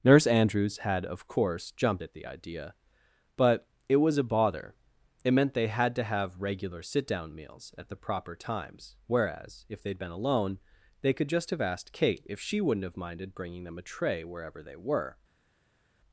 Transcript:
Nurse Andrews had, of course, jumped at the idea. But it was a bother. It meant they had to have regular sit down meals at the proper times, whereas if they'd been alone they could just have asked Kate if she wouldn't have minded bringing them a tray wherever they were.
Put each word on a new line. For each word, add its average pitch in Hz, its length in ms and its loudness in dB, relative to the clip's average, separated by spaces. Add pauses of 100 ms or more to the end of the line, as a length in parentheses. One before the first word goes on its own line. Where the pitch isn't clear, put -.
Nurse 143 220 10
Andrews 107 540 4
had, 95 260 0
of - 220 -10
course, 90 440 -2
jumped 101 320 0
at 80 140 -12
the 78 120 -14
idea. 80 480 -10 (640)
But 123 300 4 (220)
it 135 80 6
was 151 200 4
a 143 60 2
bother. 110 540 0 (480)
It 127 80 4
meant 135 220 4
they 117 120 2
had 120 300 0
to 123 80 -2
have 98 360 -4
regular 95 420 -6
sit 135 240 -2
down 82 280 -6
meals - 420 -18
at - 120 -14
the 95 80 -12
proper 90 400 -6
times, - 600 -10 (120)
whereas 104 600 -2
if 107 140 -12
they'd 98 160 -6
been 92 120 -8
alone 98 480 0 (420)
they 135 120 2
could 147 160 -2
just 165 220 -2
have 165 100 -4
asked 90 320 -4
Kate - 360 0
if 101 120 -10
she - 200 -2
wouldn't 120 220 2
have 92 140 -8
minded 90 360 -10
bringing 90 300 -10
them 85 160 -12
a 90 40 -12
tray 92 420 -4
wherever 82 400 -12
they 71 100 -16
were. 90 440 -6 (960)